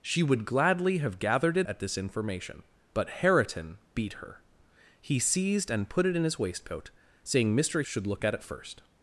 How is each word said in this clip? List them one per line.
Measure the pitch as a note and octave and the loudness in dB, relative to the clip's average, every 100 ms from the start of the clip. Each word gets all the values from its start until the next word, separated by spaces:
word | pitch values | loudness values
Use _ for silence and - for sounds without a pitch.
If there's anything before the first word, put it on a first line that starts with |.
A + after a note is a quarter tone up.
She | - E3 | 0 0
would | D3+ B2+ | 4 2
gladly | G#2 B2 E3 F3+ F#3 F#3 | 2 2 2 2 2 0
have | C#3+ F2+ | -2 -2
gathered | G2+ B2+ E3 F3 | 0 2 2 2
it | F#3 | -2
at | - | -4
this | G2 - | -4 -4
information, | G2 A2+ G#2+ F#2 - - - _ _ | -4 -4 -4 -6 -8 -14 -20 _ _
but | A2 G2 | -4 -4
Hareton | - F3+ F3 A2+ - D#2+ G2+ _ | 2 4 6 4 -4 -10 -14 _
beat | - G#2+ | -4 -4
her; | - - - _ _ _ _ - _ | -6 -16 -18 _ _ _ _ -20 _
he | - C3 | -2 0
seized | - F#3 F#3+ G3+ - | 2 0 0 -2 0
and | A2+ G2+ | -2 0
put | - F#3 | 0 2
it | E3+ | 2
in | |
his | D#3+ D#3 | 0 0
waistcoat, | G2 - - D#2+ - _ _ _ | -4 -4 -8 -10 -10 _ _ _
saying | - C3+ A2 | 0 2 4
Mister | A2+ D#3 E3 C#3 | 4 2 -2 -2
Should | A#2 G2+ | -4 -4
look | G2+ | -2
at | A2 | -2
it | - | -4
first. | - C2 - - _ _ | -10 -14 -14 -20 _ _